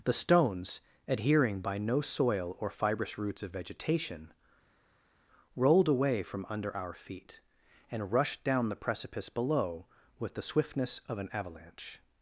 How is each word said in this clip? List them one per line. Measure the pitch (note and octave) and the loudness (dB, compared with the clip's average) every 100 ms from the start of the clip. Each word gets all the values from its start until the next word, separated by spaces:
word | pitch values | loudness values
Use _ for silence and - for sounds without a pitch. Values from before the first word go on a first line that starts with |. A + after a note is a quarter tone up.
The | B2+ A#2+ | 2 0
stones, | - F3 C3 F2+ F2+ - _ _ - | 6 6 6 0 -6 -8 _ _ -4
adhering | B2 A2 D3+ A#2+ G2 | -2 4 4 4 0
by | G2 G2+ | -4 -2
no | G#2+ C3 | 0 0
soil | C#3+ - B2 G2+ F2 - | 0 2 2 2 -2 -4
or | G#2 | -6
fibrous | - G#2+ G#2+ G#2 - | 0 0 0 -4 -4
roots | G#2 - | -4 -4
of | F#2+ | -6
vegetation, | F#2 F#2 - - D#3+ - D#2+ D#2+ _ _ _ _ _ _ _ _ _ _ _ _ - | -6 -8 -6 -2 -2 -2 -10 -12 _ _ _ _ _ _ _ _ _ _ _ _ 2
rolled | C3 F3+ D#3 | 6 8 6
away | B2+ C#3 A2+ | 4 4 0
from | F2+ G2+ F#2+ | -2 -6 -4
under | G#2+ G2+ G2 | -4 -2 -4
our | F2+ | -6
feet, | - - F#2 - - _ _ _ - _ | -10 -12 -12 -12 -20 _ _ _ -20 _
and | A2+ G2 | -6 2
rushed | A#2 D3 - | 2 2 -2
down | - C3 A2+ | 0 0 0
the | G2 | -2
precipice | - A2 - - - | -4 -4 -6 -8 -4
below | - B2+ D3+ F#2 E2 - _ _ _ | -2 0 2 0 -4 -14 _ _ _
with | A2 | -6
the | - - | -4 0
swiftness | D#3 D3 C#3 B2+ - - | 0 0 -2 -2 -4 -6
of | G#2+ | -6
an | F#2+ | -4
avalanche. | G#2+ F#2 D#2+ E2 - - - _ _ | -6 -6 -10 -18 -16 -16 -16 _ _